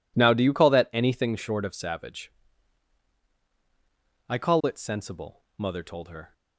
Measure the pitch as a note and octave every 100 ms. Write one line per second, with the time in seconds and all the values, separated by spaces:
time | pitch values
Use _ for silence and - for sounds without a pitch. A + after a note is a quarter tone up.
0 | _ - A#2+ A#2 C3 C#3 D3+ C3+ A#2+ A#2
1 | B2 A#2+ A#2+ A2 - G#2+ G2+ - F2 E2
2 | - - - _ _ _ _ _ _ _
3 | _ _ _ _ _ _ _ _ _ _
4 | _ _ - B2 - E3+ C#3+ - - G#2+
5 | - E2+ D#2 _ _ - G2+ F2 E2+ F2
6 | E2+ D#2+ D#2 _ _